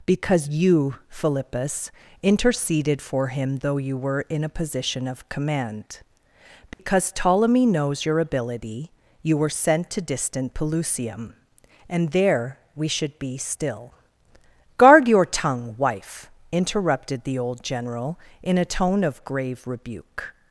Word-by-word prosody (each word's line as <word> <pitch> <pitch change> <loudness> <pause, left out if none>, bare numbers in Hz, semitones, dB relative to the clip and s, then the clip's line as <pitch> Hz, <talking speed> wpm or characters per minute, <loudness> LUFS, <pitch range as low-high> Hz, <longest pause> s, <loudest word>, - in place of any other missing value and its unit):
Because 180 -4 +2
you, 155 -4 +3
Philippus, 135 -3 -3 0.3
interceded 180 - +2
for 135 0 -2
him 135 0 -4
though 140 0 -1
you 135 -1 -4
were 135 +2 -2
in 155 0 -4
a 155 - -4
position 130 -5 -4
of 130 -1 -10
command, 130 -8 -5 0.7
because 185 -1 0
Ptolemy 225 +7 +4
knows 145 - +1
your 155 +1 +1
ability 120 -2 -5 0.3
you 160 -1 +2
were 155 +1 +1
sent 160 +2 0
to 210 - -4
distant 130 -4 -4
Pelusium, 130 -9 -3 0.6
and 170 -3 -1
there 155 -9 +1 0.2
we 155 +1 -3
should 155 -1 -3
be 135 -1 -7
still" - - -5 0.8
"Guard 265 0 +11
your 200 -5 +7
tongue, 120 -9 -3
wife!" 125 -9 -3 0.2
interrupted 170 - -1
the 130 -2 -4
old 120 0 -5
general 120 +4 -6 0.2
in 180 0 +1
a 175 - -1
tone 190 +1 +1
of 150 -6 -3
grave 130 -2 -6
rebuke. 120 -4 -10
145 Hz, 130 wpm, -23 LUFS, 130-170 Hz, 0.8 s, Guard